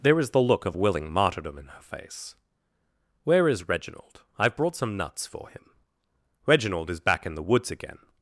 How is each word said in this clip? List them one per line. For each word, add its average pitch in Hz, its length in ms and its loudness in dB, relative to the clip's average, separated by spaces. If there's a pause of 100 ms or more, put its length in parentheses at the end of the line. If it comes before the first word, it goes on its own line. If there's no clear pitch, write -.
"There 151 180 6
is 135 120 -2
the 131 100 4
look 120 240 4
of 90 120 -2
willing 82 360 0
martyrdom 82 460 0
in 71 100 -18
her - 140 -20
face. - 540 -14 (880)
Where 170 240 4
is 95 200 0
Reginald? - 540 -6 (160)
I've 113 180 2
brought 165 200 -2
some 107 200 -4
nuts - 320 -8
for - 220 -14
him." - 220 -20 (720)
"Reginald 101 440 2
is 85 100 -6
back 87 260 0
in 80 100 -8
the 78 80 -8
woods 110 300 0
again." - 260 -14 (240)